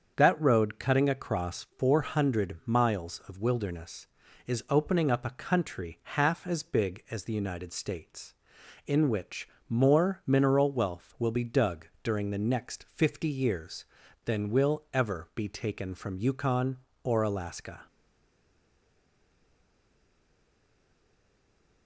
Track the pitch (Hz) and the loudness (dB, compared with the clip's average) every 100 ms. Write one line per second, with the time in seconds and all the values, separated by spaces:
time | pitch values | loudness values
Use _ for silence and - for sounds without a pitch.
0 | _ - 151 160 151 113 107 - - 131 | _ 4 4 6 4 4 4 -2 0 2
1 | 139 127 - 92 90 - - _ 131 151 | 2 -2 -4 -4 -4 -8 -16 _ 2 2
2 | - 151 143 113 92 92 - 117 120 101 | 2 0 2 2 -2 -4 0 2 2 0
3 | 85 - - 95 113 123 98 85 80 - | -4 -12 -16 -4 -2 0 -2 -6 -12 -18
4 | - _ - - - 120 - 143 151 180 | -20 _ -20 -18 -6 -6 2 0 2 0
5 | 156 123 120 - - 180 170 - 85 - | 2 0 -2 -10 -2 0 0 -8 -10 -12
6 | - - 147 170 180 165 - 120 98 95 | -8 0 0 -2 -4 -6 0 0 0 -4
7 | _ 110 - 107 98 90 90 - - 87 | _ -10 -4 -4 -4 -6 -8 -8 -8 -8
8 | - - - _ _ - - - - 143 | -10 -18 -18 _ _ -20 -20 -18 -2 2
9 | 147 104 - - - _ _ 117 135 151 | 2 0 -4 -14 -14 _ _ 2 6 6
10 | 185 185 - 135 139 139 143 135 98 87 | 4 -2 0 4 4 4 2 2 -2 -4
11 | - - 117 117 120 127 104 82 - _ | -14 -4 -2 0 0 2 2 0 -14 _
12 | - 107 101 101 110 123 - - - - | -4 -2 0 -2 0 -2 -4 -16 -16 0
13 | 156 - 160 135 131 87 82 - - _ | 0 0 -4 0 0 0 -6 -16 -16 _
14 | - _ - 107 104 120 143 156 _ 131 | -20 _ -4 -2 2 2 2 0 _ -2
15 | 110 85 - - 104 - 110 - 95 92 | -2 -4 -6 -8 -8 -4 -6 -4 -8 -8
16 | 104 92 120 131 135 127 131 127 _ _ | -8 -2 -2 0 -2 0 -2 -6 _ _
17 | 127 113 107 101 85 - - 85 - _ | -2 0 0 -2 -8 -10 -14 -18 -20 _
18 | _ _ _ _ _ _ _ _ _ _ | _ _ _ _ _ _ _ _ _ _
19 | _ _ _ _ _ _ _ _ _ _ | _ _ _ _ _ _ _ _ _ _
20 | _ _ _ _ _ _ _ _ _ _ | _ _ _ _ _ _ _ _ _ _
21 | _ _ _ _ _ _ _ _ | _ _ _ _ _ _ _ _